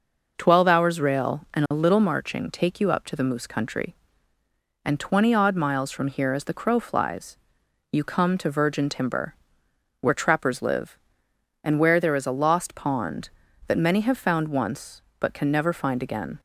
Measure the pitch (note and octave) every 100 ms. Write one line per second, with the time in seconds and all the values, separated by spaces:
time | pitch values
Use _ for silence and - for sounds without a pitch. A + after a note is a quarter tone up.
0 | _ _ _ - - F3 F3+ E3+ E3+ E3+
1 | C#3+ C3+ B2 D3 - - D3 D3+ E3+ G#3
2 | G3 C#3 - - E3 - F3 - G3 -
3 | - D3+ C3 A#2+ - - A2 - - _
4 | _ _ _ _ _ _ _ _ - D3
5 | - G3 A3+ A3+ G3+ F#3 C#3+ C#3 C3+ -
6 | C#3 C3+ C3+ C3+ - - - A#3+ - -
7 | - E2+ - - _ _ _ _ _ D3+
8 | D3 - F3+ F#3 D#3+ D3 D3 D3 C#3+ -
9 | B2+ B1+ D#3 _ _ _ _ _ _ _
10 | - C#3 - D#3+ C3 B2 - C2 - -
11 | _ _ _ _ _ _ D3+ D3+ D#3+ E3+
12 | E3 C#3+ C3 C3 D3+ E3+ - - C#3+ C3
13 | F2 - - _ _ _ - - E3 G3
14 | A3 C4 F#3+ E3 D#3 C#3 G#2 C3+ - -
15 | _ _ - - C#3+ D3+ D#3+ E3+ C#3 B2+
16 | C3 A2 E2 -